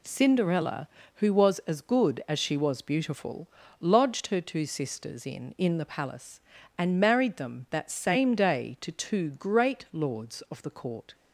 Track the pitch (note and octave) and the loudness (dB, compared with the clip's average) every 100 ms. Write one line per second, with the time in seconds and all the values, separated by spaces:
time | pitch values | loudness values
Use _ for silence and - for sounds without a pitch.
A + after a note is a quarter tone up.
0 | - - C4+ C4 F#3 F3+ - - D3 - | -12 2 4 6 4 2 0 -4 -10 -18
1 | - _ G#3 G3+ G3 F#3+ - D3+ - B3 | -20 _ 2 6 6 4 -4 -6 0 2
2 | F3+ A#2+ - D3+ - C#3+ D3 C3 - D3+ | 4 0 -4 -4 -2 0 0 -2 -4 -4
3 | D#3+ C#3+ - - E3+ - - _ E3+ G#3+ | -2 -8 -8 -10 -14 -20 -20 _ 4 4
4 | C4+ A3+ - F#3 E3+ E3 D3+ - C#3 - | 4 -2 -4 -4 -2 -6 -4 -4 -6 -6
5 | - A#2+ C3+ - B2 - F3+ E3+ D3 - | -10 -10 -10 -10 -12 0 0 0 -4 -6
6 | C3+ - - - _ - - - F3+ F3+ | -8 -8 -16 -20 _ -20 -14 -4 0 4
7 | G#3 A#3+ C4 F3 B2+ B2 B2+ D#3 - - | 4 4 2 -2 -10 -10 -6 -6 -6 -4
8 | - G#3+ C4 G#3+ F#3+ C3+ A#2 B2+ - - | 0 2 2 4 2 2 -4 -10 -12 -10
9 | - G#3 D#3+ C3+ G3 A3 B3+ C4+ - E3 | -4 -2 -2 -6 0 2 2 -2 -10 -4
10 | D3 A2 A2+ - - D3 D3+ - C3 A2+ | -2 -4 -8 -16 -14 -12 -12 -10 -10 -10
11 | - - _ | -14 -20 _